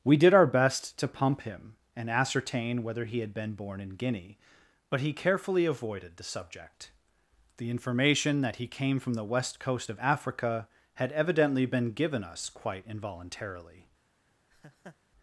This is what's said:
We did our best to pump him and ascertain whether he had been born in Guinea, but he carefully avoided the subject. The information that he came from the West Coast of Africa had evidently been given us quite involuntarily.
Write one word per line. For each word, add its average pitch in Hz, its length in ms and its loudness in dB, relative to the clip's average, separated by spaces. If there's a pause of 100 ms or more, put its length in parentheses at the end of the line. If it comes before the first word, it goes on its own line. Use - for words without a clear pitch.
We 147 140 8
did 175 160 10
our 185 140 10
best - 500 2
to 143 100 -2
pump 135 360 0
him 104 300 -12 (220)
and 113 140 -6
ascertain 120 720 0
whether 113 240 -4
he 110 140 -4
had 107 160 -6
been 107 180 -4
born 101 260 -8
in 95 180 -10
Guinea, 107 420 -6 (500)
but 131 120 0
he 151 120 -2
carefully 185 520 2
avoided 104 520 -4
the - 60 -16
subject. - 640 -12 (680)
The 117 120 -4
information 139 720 2
that 123 140 -2
he 120 100 -6
came 135 340 -2
from 123 140 -2
the 113 100 -2
West 120 360 -2
Coast 123 320 -4
of 104 100 -10
Africa 120 680 -2 (280)
had 127 160 -2
evidently 151 520 2
been 123 280 0
given 143 320 -2
us - 260 -12
quite 95 360 -8
involuntarily. 90 1040 -10 (1300)